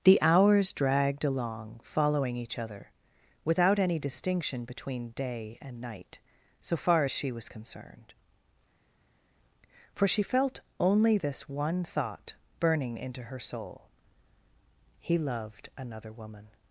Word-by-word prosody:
The 190 +1 +9
hours 195 +4 +6
dragged 140 +1 +1
along, 115 -5 -3
following 150 -4 +1
each 120 -1 -5
other 110 -4 -8 0.6
without 175 +5 +4
any 180 -4 +2
distinction 140 -2 -1
between 125 -1 -7
day 115 -2 -6
and 125 -3 -11
night 110 -7 -10 0.4
so - - 0
far 165 -2 +3
as 135 - 0
she 135 - +1
was 115 -1 -3
concerned, 110 0 -5 1.8
for 200 - +3
she 205 +2 +5
felt 260 +5 0 0.2
only 210 +4 +5
this 145 -9 -1
one 150 +6 -2
thought - - -5 0.2
burning 150 -8 +1
into 125 0 -8
her 130 +3 -9
soul: 120 - -7 1.1
he 170 - +1
loved 115 -8 -5
another 110 -4 -10
woman. 110 -2 -14
135 Hz, 125 wpm, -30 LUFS, 115-170 Hz, 1.8 s, The